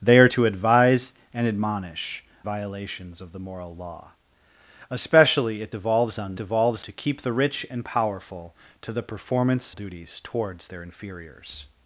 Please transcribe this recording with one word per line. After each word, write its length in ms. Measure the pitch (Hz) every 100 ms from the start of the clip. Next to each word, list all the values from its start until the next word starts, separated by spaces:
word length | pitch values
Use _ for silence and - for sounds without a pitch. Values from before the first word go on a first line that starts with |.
They 160 | 123 123
are 100 | 127
to 160 | -
advise 680 | 113 95 110 120 127 127 - _ _
and 140 | 117 117
admonish 760 | 104 107 104 90 80 - - _ _
violations 800 | 104 104 101 98 98 - 90 85
of 100 | 90
the 80 | 92
moral 360 | 95 92 87 85
law. 360 | 87 80 - _ _ _ _ _ _ - -
Especially, 720 | 127 - 160 147 - 113 107
it 100 | 107
devolves 480 | 107 101 113 120 107
on 180 | 98
devolves 480 | 92 98 110 117 110
to 100 | -
keep 300 | - 147 139
the 100 | 131
rich 340 | 117 143 - -
and 140 | 123
powerful 680 | 107 120 110 95 - 92 85 _ - _
to 100 | -
the 100 | 113
performance 720 | 104 107 - 127 127 127 -
duties 500 | - 101 90 82 -
towards 440 | - 120 104 85 -
their 160 | 90
inferiors. 840 | 87 - 101 90 82 67 - - - _